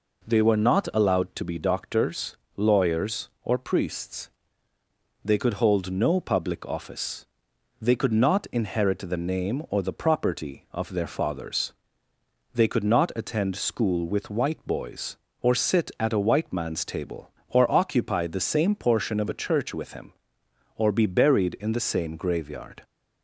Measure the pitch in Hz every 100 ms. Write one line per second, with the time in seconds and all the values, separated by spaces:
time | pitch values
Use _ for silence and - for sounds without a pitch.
0 | _ _ 110 113 110 107 113 170 - 110
1 | 101 92 92 - 87 82 90 92 - 113
2 | 139 175 - - _ - 107 101 90 82
3 | 107 - - _ - 123 - 175 90 -
4 | - - - _ _ _ _ _ _ _
5 | _ _ 104 107 123 107 113 101 92 92
6 | 123 185 - 98 85 85 - 80 - -
7 | - - _ _ _ _ _ _ 110 120
8 | 127 110 131 196 - 120 107 113 101 95
9 | 90 87 87 92 92 131 - 104 92 -
10 | 165 156 101 82 73 69 _ 87 90 90
11 | 82 - 76 67 55 - - _ _ _
12 | _ _ _ _ _ 117 113 113 104 120
13 | 165 - - 110 98 92 - - 104 87
14 | 85 101 - 107 139 156 - 78 64 53
15 | - - _ _ 123 123 - 180 - -
16 | 110 107 101 143 - 90 82 80 - 85
17 | 64 57 - _ _ 127 - 156 185 127
18 | - 95 85 95 - 147 180 202 127 110
19 | - 107 107 - - 156 - 82 76 -
20 | - _ _ _ _ _ _ - 107 101
21 | 104 92 143 123 90 - 107 113 - 95
22 | 80 80 92 85 73 67 57 - - _
23 | _ _